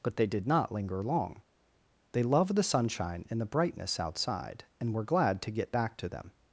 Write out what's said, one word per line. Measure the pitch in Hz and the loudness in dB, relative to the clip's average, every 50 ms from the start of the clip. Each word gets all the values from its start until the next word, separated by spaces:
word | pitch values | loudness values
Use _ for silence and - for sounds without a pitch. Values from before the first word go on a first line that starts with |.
| - | -2
But | 123 - | -2 2
they | - 113 | 2 2
did | 101 110 104 92 | 2 2 0 2
not | 127 160 165 113 - | 2 2 2 2 0
linger | - 107 98 92 92 95 101 | -2 -4 -2 -2 -2 -2 -2
long. | 117 160 165 98 87 - - - _ _ _ _ _ _ _ _ _ _ _ _ _ - | 0 0 0 0 -2 -8 -14 -18 _ _ _ _ _ _ _ _ _ _ _ _ _ 0
They | 127 120 | 0 2
loved | 120 135 156 185 185 202 | 6 6 4 4 4 2
the | 208 196 | 2 2
sunshine | - - 131 117 - - - 90 85 87 87 - - | 4 2 2 2 2 0 -2 -2 -2 -2 -6 -6 -4
and | 113 113 | -2 -2
the | 113 | -2
brightness | 104 - 147 170 175 - 92 92 92 - - | 0 0 0 0 0 -2 -6 -6 -4 -2 -2
outside, | 87 80 - - - - 107 85 65 57 - - - _ _ _ | -2 -4 -2 -4 -4 -2 -2 -4 -6 -8 -10 -14 -16 _ _ _
and | 120 117 110 | -4 -2 -2
were | 113 104 | -2 0
glad | - 160 185 156 104 98 98 - | 0 2 4 4 2 2 0 -2
to | 113 | -4
get | 107 110 98 - | -2 -2 -4 0
back | - 120 113 113 - | 0 0 0 0 -4
to | - - 90 | -6 -8 -6
them. | - - - - _ _ _ _ | -6 -8 -12 -12 _ _ _ _